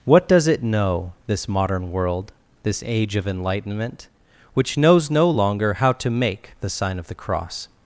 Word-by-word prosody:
What 175 +7 +7
does 175 -4 +6
it 155 -6 +2
know, 95 -5 -1
this 105 -4 -3
modern 95 -3 -2
world, 90 +2 -3 0.3
this 105 -1 -2
age 110 -3 -1
of 100 -1 -2
enlightenment, 100 +4 -5 0.5
which 130 -1 +1
knows 160 +1 +6
no 155 +3 +5
longer 105 -6 +1
how 130 -1 +3
to 125 0 -4
make 115 -3 -2
the 100 - -5
Sign 95 0 -3
of 90 - -10
the - - -11
Cross? - - -6
105 Hz, 175 wpm, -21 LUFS, 95-130 Hz, 0.5 s, What